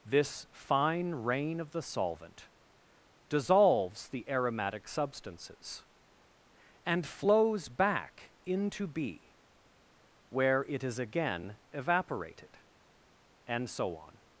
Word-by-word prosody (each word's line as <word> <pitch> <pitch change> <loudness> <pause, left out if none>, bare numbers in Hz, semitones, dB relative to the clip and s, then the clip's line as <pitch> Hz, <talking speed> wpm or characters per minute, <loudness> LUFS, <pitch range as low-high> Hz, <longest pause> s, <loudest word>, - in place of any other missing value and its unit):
This 140 +5 +1
fine 160 +5 +1
rain 140 +5 -1
of 160 -3 -7
the 165 - -3
solvent 85 - -5 0.8
dissolves 150 - +5
the 130 -4 -8
aromatic 115 -6 -1
substances 140 - -7 1.0
and 170 -1 +1
flows 210 - +4
back 190 +10 0
into 200 +2 -2
B, 145 - -7 0.9
where 130 +1 +3
it 135 -2 -5
is 125 -3 -3
again 105 - -3
evaporated, 175 +6 -2 0.9
and 120 0 -3
so 90 - -2
on. 80 -1 -20
140 Hz, 95 wpm, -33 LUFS, 120-170 Hz, 1.0 s, dissolves